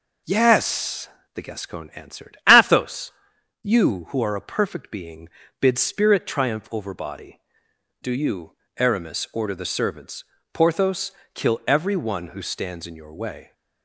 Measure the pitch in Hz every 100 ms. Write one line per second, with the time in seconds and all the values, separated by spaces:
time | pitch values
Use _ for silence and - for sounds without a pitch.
0 | _ _ - 202 233 190 - - - -
1 | - _ _ - 90 78 - 85 80 -
2 | 76 - - - - 233 - 139 - -
3 | - _ _ _ _ _ 196 233 170 95
4 | - 135 110 101 - - 202 156 - 104
5 | 82 80 82 - - _ 131 123 - -
6 | 214 202 - - 127 110 - 110 98 90
7 | 76 71 73 - _ _ _ _ _ _
8 | 127 123 147 95 80 _ _ - 127 101
9 | 82 - - 113 107 90 90 - 110 78
10 | 69 - _ _ _ - 165 160 190 185
11 | - _ _ - 123 113 - 147 175 196
12 | 110 95 85 90 - - 95 87 85 80
13 | 78 80 110 76 - _ _ _